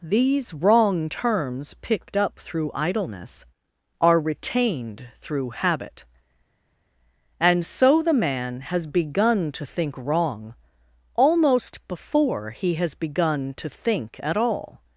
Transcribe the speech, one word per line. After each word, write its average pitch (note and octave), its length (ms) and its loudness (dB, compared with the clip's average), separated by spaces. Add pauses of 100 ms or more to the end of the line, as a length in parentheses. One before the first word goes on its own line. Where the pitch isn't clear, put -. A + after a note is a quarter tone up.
These B3+ 480 0
wrong F#3 600 4
terms D3 680 -2
picked - 420 -4
up G3+ 220 0
through D#3 340 -4
idleness D3+ 720 -4 (560)
are E3+ 200 6
retained C#3+ 960 -4
through C#3 340 -4
habit, D#3+ 540 -2 (1300)
and F3 280 4
so D4 360 4
the D#4+ 120 2
man C3 480 -2
has F3 240 -4
begun E3+ 680 0
to - 140 -8
think D3+ 320 -4
wrong B2+ 560 -2 (600)
almost C#4+ 720 2
before E3+ 680 0
he F3 240 -2
has E3 180 -2
begun D3 640 -2
to - 100 -8
think D#3 560 -4
at E3 140 -2
all. A3 420 -4 (160)